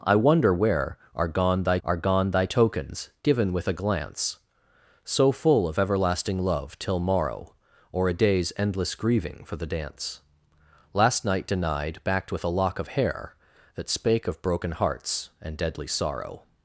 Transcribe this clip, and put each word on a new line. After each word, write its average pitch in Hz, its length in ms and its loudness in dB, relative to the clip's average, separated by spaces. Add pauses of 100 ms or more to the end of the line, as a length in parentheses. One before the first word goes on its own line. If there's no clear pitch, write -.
I 101 120 4
wonder 120 380 6
where 87 440 0 (160)
Are 87 140 0
gone 92 360 2
thy 90 200 2
Are 87 140 0
gone 95 340 2
thy 92 140 2
tokens, - 680 0 (120)
given 120 300 2
with 90 160 -2
a 92 60 0
glance 82 640 -4 (680)
So 135 260 2
full 127 380 2
of 78 100 -4
everlasting 95 640 0
love 78 400 -2
till 95 180 -2
morrow, 87 560 -2 (380)
Or 90 180 0
a 87 40 -2
day's 95 420 2
endless 98 400 -2
grieving 110 500 -2
for - 100 -8
the 80 120 -6
dance - 540 -8 (680)
Last 110 320 4
night 95 220 0
denied, 80 580 -2
backed 95 280 -2
with 90 120 -4
a 87 60 -2
lock 92 300 0
of 92 80 -6
hair, - 480 -4 (400)
That 85 140 -10
spake - 360 0
of 87 160 -4
broken 87 300 -2
hearts - 580 -4 (100)
and 80 160 -10
deadly 78 320 -4
sorrow. 62 580 -6 (180)